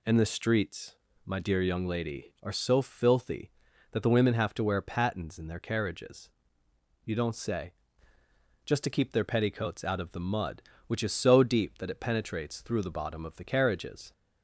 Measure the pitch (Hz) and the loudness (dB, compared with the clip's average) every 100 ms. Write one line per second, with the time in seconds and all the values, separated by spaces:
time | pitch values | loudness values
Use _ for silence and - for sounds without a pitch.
0 | - 113 107 - 113 113 - - - _ | 4 4 4 0 2 2 2 -6 -16 _
1 | _ _ - 95 92 95 92 90 90 87 | _ _ -6 -6 0 0 2 0 -2 -4
2 | 80 69 - _ 101 - - 131 131 - | -4 -8 -14 _ -8 -6 2 2 2 0
3 | 120 123 - - - _ _ _ _ 110 | 2 2 0 -8 -10 _ _ _ _ -2
4 | 113 120 127 117 107 - 107 101 - - | 4 6 6 4 0 0 0 -2 -2 -2
5 | 120 92 80 - 80 85 - 110 98 82 | -2 -2 -10 -10 -10 -10 -6 -4 -4 -8
6 | - - - _ _ _ _ _ _ _ | -14 -16 -20 _ _ _ _ _ _ _
7 | - 110 117 107 - 87 85 _ _ _ | -4 -2 -2 -4 -4 -4 -6 _ _ _
8 | - _ _ _ _ _ - 147 143 - | -20 _ _ _ _ _ -2 -2 0 -2
9 | 131 113 101 113 107 - 87 - 92 92 | 0 0 0 0 0 -2 -8 -4 -4 -4
10 | 85 90 90 107 82 - _ _ _ 117 | -4 -6 -4 -4 -4 -8 _ _ _ -4
11 | 107 - 131 127 127 120 92 - 92 - | -2 2 8 8 8 4 0 -6 -8 -6
12 | - 113 98 87 73 - - 117 92 80 | -2 -4 -4 -8 -8 -12 -4 -2 -2 -4
13 | 76 80 80 - 90 135 131 92 - - | -6 -8 -10 -12 -4 0 2 0 -6 -12
14 | - _ _ _ | -20 _ _ _